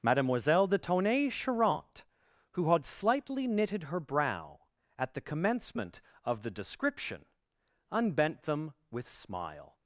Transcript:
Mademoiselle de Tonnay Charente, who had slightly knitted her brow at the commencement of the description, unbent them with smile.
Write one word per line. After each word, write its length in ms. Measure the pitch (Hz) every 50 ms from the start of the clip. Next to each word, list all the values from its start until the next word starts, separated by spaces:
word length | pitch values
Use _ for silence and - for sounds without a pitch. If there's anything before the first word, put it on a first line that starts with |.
| -
Mademoiselle 640 | 117 127 139 131 127 127 120 110 147 160 185 196
de 100 | 185 202
Tonnay 520 | 190 - - 180 185 190 208 240 277 285 269
Charente, 720 | - - - 269 247 226 226 202 143 - - _ _ - - _ _ _ _ _ _ _ _ _ _
who 180 | 180 170 156
had 140 | 170 165 135
slightly 640 | - - - 196 214 254 285 - - 269 269 262
knitted 380 | 247 214 208 214 196 196 208 160
her 140 | 135 160 185
brow 600 | 147 - 135 147 147 131 101 87 78 76 73 - _ _ _ _ _ _ _
at 160 | - 131 - _
the 80 | 139
commencement 800 | - - - 156 175 208 240 240 - - - 123 101 87 - - _ - _ - _
of 180 | 120 120 110
the 100 | 104 117
description, 760 | 92 104 98 - - - - 285 277 - - - 101 73 - _ _ _ _ _ _ _ _ _ _ _ _ _
unbent 520 | - 220 233 214 143 147 151 156 - - -
them 300 | - 147 147 156 156 139 _ _ _
with 180 | - 120 120
smile. 680 | - - - - - 95 90 87 80 76 73 69 - _ _ _